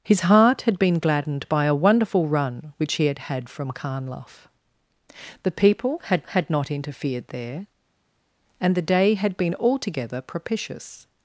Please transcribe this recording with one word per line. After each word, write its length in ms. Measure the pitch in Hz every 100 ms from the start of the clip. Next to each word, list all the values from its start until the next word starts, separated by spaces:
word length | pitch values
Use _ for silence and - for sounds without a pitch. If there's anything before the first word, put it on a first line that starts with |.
His 180 | - 202
heart 420 | 175 214 226 262
had 160 | - 185
been 200 | 185 170
gladdened 480 | 160 147 147 143 -
by 180 | 151
a 100 | 147
wonderful 520 | 147 180 233 220 190 156
run 460 | 147 135 123 147 _
which 180 | 156
he 100 | -
had 140 | 147 135
had 300 | - 131 120
from 220 | - 135
Carnlough. 540 | - 139 135 131 127 127 - _ _ _ _ _ _ _ - - -
The 80 | 190
people 480 | - 202 202 254 320
had 200 | - 175 -
had 200 | 190 160
not 220 | 151 135
interfered 560 | 147 147 - 143 123 -
there, 380 | 127 120 147 208 _ _ _ _ _ _ _ _ _
and 160 | 180
the 60 | 180
day 320 | 160 180 196
had 240 | 208 202 185
been 180 | 175
altogether 680 | 165 240 262 - 151 117 127
propitious. 840 | - 170 - 220 - - - - - _